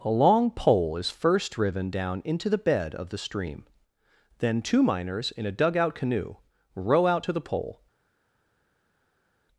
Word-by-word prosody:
A - - -2
long 210 - +6
pole 85 - +2
is 90 - -2
first 180 +4 +1
driven 95 -4 -2
down 95 -1 -4
into 170 +6 -2
the 215 - +2
bed 95 - 0
of 90 -1 -10
the 100 - -8
stream. 90 -9 -7 0.7
Then 115 -1 0
two 255 - +3
miners 95 - 0
in 115 - -8
a 100 - -3
dugout 165 - +1
canoe 125 -4 -4 0.4
row 130 - +3
out 175 -2 +2
to 180 - -3
the 170 - -3
pole. 485 - -7
115 Hz, 155 wpm, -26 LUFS, -, 0.7 s, long